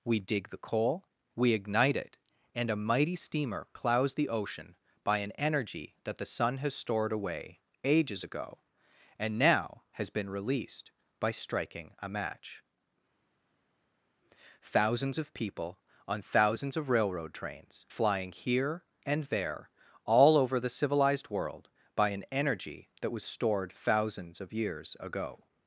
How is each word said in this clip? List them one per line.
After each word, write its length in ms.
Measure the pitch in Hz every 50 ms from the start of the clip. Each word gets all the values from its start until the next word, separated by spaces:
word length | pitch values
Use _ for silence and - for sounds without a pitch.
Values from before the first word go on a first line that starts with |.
| _
We 160 | 117 117 107
dig 300 | 95 - 110 101 95 -
the 80 | -
coal, 480 | - - - - 110 113 123 156 196 _ _ _ _ _ _ _
we 180 | 113 123 123 113
ignite 420 | 107 95 104 101 110 127 139 131
it, 220 | 92 - - - _ _ _ _ _ _ _ _
and 160 | 120 120 113
a 40 | 107
mighty 400 | 104 104 110 117 131 147 165 180
steamer 520 | - - - - 151 147 123 98 82 - _
plows 440 | _ - - 123 120 123 135 139 -
the 140 | - 147 -
ocean 460 | 113 110 101 - - - 78 87 87 _ _ _ _ _ _
by 160 | 101 104 104
an 120 | 101 101 -
energy 640 | - 143 156 160 143 120 - - 82 76 - _ _ _
that 120 | 110 104
the 80 | - 104
sun 320 | - - - 123 120 135
has 160 | 131 143 143 -
stored 380 | - - - 113 110 107 107
away 480 | 110 110 101 92 82 73 80 85 - _ _ _ _ _ -
ages 420 | 135 151 160 156 123 104 92 -
ago, 360 | - - 80 64 - - _ _ _ _ _ _ _ _ _ - _ _
and 200 | - 107 110 107
now 460 | 110 131 165 156 104 - - - - _ _ _
has 160 | - 107 -
been 200 | _ 107 98 98
released 600 | 95 98 101 113 143 127 95 - - - - - _ _ _ _ _ _
by 120 | - 113
striking 640 | 113 - - - 120 98 82 - - 87 80 82 - _
a 80 | 104
match. 560 | 98 101 104 95 82 - - - - - - _ _ _ _ _ _ _ _ _ _ _ _ _ _ _ _ _ _ _ _ _ _ _ _ _ _ _ _ _ _ _ _ _ _ - _ - - - _ _
Thousands 560 | - - 113 107 110 120 117 139 135 135 160
of 160 | 151 - _
people 420 | - 117 98 - - 85 87 95 _ _ _ _ _ _
on 160 | - 101 107 -
thousands 540 | - - 113 107 107 110 110 143 139 -
of 120 | 160 151 135
railroad 460 | 123 113 107 98 90 85 80 82 -
trains 500 | - 98 78 71 71 73 _ - - -
flying 440 | _ - - 113 107 101 95 95 92
here 520 | - - - 127 123 127 135 143 160 175 _ _ _ _ _
and 180 | 139 143 160 143
there 460 | - 117 104 90 78 78 80 - _ _ _ _ - _ - _
all 320 | - 113 123 139 156 156
over 240 | 151 131 120 131 123
the 80 | 117 123
civilized 640 | - - 151 135 143 143 139 139 143 135 - -
world 380 | 107 98 82 76 76 78 _ _ _ _ _ _ _
by 160 | - 104 104
an 120 | 101 98 - _
energy 580 | 135 135 143 147 117 87 - 78 73 - - _ _ -
that 100 | - 110
was 140 | 120 110 -
stored 480 | - - - - 110 107 98 95 90
thousands 680 | - - - 123 110 107 107 107 - - 87 85 85 -
of 100 | 98 90
years 420 | 110 110 110 98 82 78 80 - - -
ago. 420 | - 92 - 98 90 71 - - _ _ _ _ _